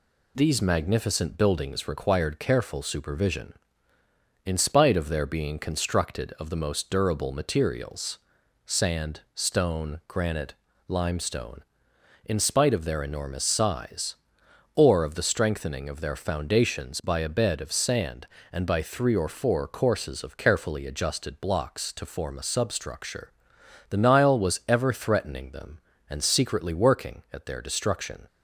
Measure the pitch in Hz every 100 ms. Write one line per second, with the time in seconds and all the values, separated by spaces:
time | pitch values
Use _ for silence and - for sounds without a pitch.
0 | _ _ _ - 156 123 92 85 78 113
1 | 107 - 80 - 104 85 69 64 - 76
2 | - 92 78 73 - 131 - 71 - -
3 | - 71 98 - - - _ _ _ _
4 | _ _ _ _ - 92 - 139 151 90
5 | 76 78 71 80 73 76 - 78 - 101
6 | 87 - - - 80 85 76 73 - 95
7 | 95 76 67 67 - 139 110 60 53 -
8 | - - _ _ _ _ - - 92 82
9 | 78 78 _ - - - 87 80 78 76
10 | - 95 87 78 69 - _ _ - 90
11 | 87 87 - 67 58 69 _ _ _ _
12 | _ _ - 107 - - 147 101 80 78
13 | 71 73 71 67 - - 110 65 - -
14 | - - _ _ _ - _ - 147 90
15 | 78 82 - - 110 104 92 67 71 71
16 | 78 73 - 78 76 110 120 - 64 -
17 | - 82 80 85 110 76 73 - - 120
18 | 76 60 - - - 87 87 85 82 -
19 | 123 104 78 - 127 82 69 - 127 123
20 | - 67 80 - 220 196 - 73 69 67
21 | 82 - - 73 92 90 65 - - -
22 | - - 76 69 - - 113 - - 60
23 | - - - _ _ _ - - _ 98
24 | 120 135 143 131 95 - - 120 131 117
25 | - 107 76 64 67 67 - 78 _ _
26 | _ 73 - - 127 101 85 82 123 -
27 | 65 - _ - - 64 78 - 107 -
28 | - 50 - _